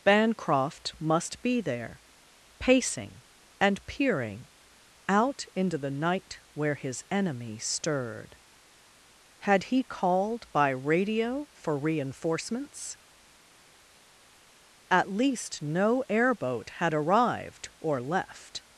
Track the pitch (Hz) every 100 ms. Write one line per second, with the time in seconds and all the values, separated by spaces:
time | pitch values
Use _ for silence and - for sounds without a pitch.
0 | 196 208 226 220 - 143 139 - - -
1 | 156 165 - - 247 247 170 120 113 -
2 | - - - - - - - 262 - -
3 | 101 - - - - - 196 196 - -
4 | 277 165 113 101 - - - - - -
5 | - 202 254 - - - 185 160 139 139
6 | 165 185 - - - - 151 139 139 123
7 | - 196 190 123 117 110 - - 170 143
8 | 120 107 - - - - - - - -
9 | - - - - - 196 - 262 - -
10 | 185 185 208 233 - 151 143 131 139 165
11 | 202 220 226 269 294 - - 147 156 160
12 | 135 - 165 160 - 233 285 - - -
13 | - - - - - - - - - -
14 | - - - - - - - - - 180
15 | 156 196 277 240 - - 147 165 208 254
16 | - 214 247 240 127 120 - - 170 156
17 | 151 208 233 104 92 - - - 160 135
18 | 127 175 - - - - -